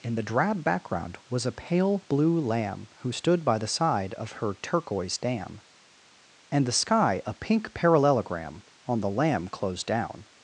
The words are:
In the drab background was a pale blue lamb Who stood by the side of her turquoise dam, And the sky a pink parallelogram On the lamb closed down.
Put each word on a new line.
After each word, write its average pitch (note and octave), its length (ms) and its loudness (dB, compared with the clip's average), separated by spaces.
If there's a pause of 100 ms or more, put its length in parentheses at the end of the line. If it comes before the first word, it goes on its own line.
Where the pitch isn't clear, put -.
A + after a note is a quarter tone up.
In A2+ 120 -2
the A2 80 0
drab D3 400 0
background F#2 560 -2 (100)
was B2 160 -2
a B2 60 0
pale F#3 560 0
blue D#3 320 2
lamb A2 480 -2 (140)
Who B2+ 100 -4
stood E3 340 0
by A#2+ 140 4
the G#2+ 100 -4
side G#2 460 0
of G#2+ 200 -8
her G#2 280 -4
turquoise G2 560 -2
dam, G2+ 420 -6 (920)
And C#3+ 160 2
the B2 60 0
sky D#3+ 540 2
a A2 80 -4
pink - 400 -2
parallelogram A#2+ 920 2 (240)
On A#2 140 0
the G2+ 80 0
lamb G#2 400 0
closed - 380 -4
down. G#2+ 380 -4 (180)